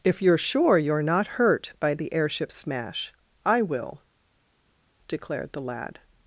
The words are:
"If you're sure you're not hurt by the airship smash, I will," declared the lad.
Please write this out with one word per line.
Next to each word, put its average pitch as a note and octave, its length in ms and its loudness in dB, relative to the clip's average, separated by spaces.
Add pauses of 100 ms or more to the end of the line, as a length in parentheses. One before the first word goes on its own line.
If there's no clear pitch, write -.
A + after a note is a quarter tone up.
"If F#3 160 2
you're F3 200 6
sure C4+ 400 4
you're D3+ 240 0
not E3+ 340 0
hurt A3 420 2
by D3 140 0
the D3+ 180 -6
airship D3+ 400 -2
smash, - 600 -8 (320)
I A3+ 180 4
will," D3 380 -6 (1080)
declared D3 460 -8
the C#3+ 80 -8
lad. B2 360 -10 (300)